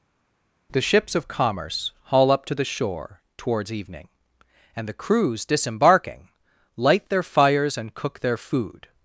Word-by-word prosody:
The 135 Hz, -, +1 dB
ships 205 Hz, +3 st, +3 dB
of 160 Hz, -, -4 dB
commerce -, -, -3 dB
haul 130 Hz, 0 st, +4 dB
up 135 Hz, 0 st, +2 dB
to 145 Hz, -, -5 dB
the 140 Hz, -, -1 dB
shore -, -, -6 dB, 0.2 s
towards 115 Hz, -2 st, -4 dB
evening, 105 Hz, -4 st, -11 dB, 0.7 s
and 115 Hz, -1 st, -9 dB
the 110 Hz, -, -8 dB
crews, 195 Hz, -, -1 dB
disembarking, 125 Hz, -7 st, +3 dB, 0.5 s
light 140 Hz, -, +3 dB
their 190 Hz, -2 st, 0 dB
fires 145 Hz, -2 st, +3 dB
and 110 Hz, -2 st, -9 dB
cook 145 Hz, -1 st, -8 dB
their 120 Hz, -2 st, -1 dB
food. -, -, -6 dB
135 Hz, 145 wpm, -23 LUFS, 115-150 Hz, 0.7 s, haul